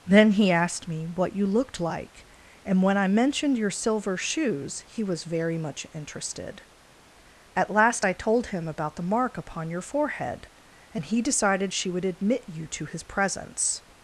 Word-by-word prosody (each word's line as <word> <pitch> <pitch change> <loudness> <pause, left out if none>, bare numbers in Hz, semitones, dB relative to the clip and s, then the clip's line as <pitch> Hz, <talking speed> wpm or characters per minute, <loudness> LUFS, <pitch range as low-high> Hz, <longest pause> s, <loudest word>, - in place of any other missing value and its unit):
Then 210 +3 +9
he 205 -2 +5
asked 175 +1 +1
me 160 -1 -6
what 175 +2 -2
you 200 +1 +1
looked 220 +2 0
like, 165 -1 -6 0.4
and 190 -2 +3
when 195 +1 +4
I 200 -1 +3
mentioned 265 +6 +3
your 210 -3 0
silver 205 -1 -1
shoes 215 - -2
he 225 - -5
was 175 -5 -3
very 165 0 -2
much 155 -4 -7
interested. 150 -2 -9 0.9
At - - +2
last 220 +3 +5
I 190 -2 +4
told 225 +5 +1
him 170 -4 -5
about 155 -1 -5
the 185 - -8
mark 225 +4 0
upon 165 0 -8
your 175 +2 -5
forehead, 290 +7 -3 0.5
and - - -5
he 235 +2 +1
decided 195 -8 +2
she 190 - 0
would 180 +1 -3
admit 200 +7 -1
you 160 -4 -10
to 155 - -6
his 165 +2 -10
presence." 195 -2 0
195 Hz, 175 wpm, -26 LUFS, 170-220 Hz, 0.9 s, Then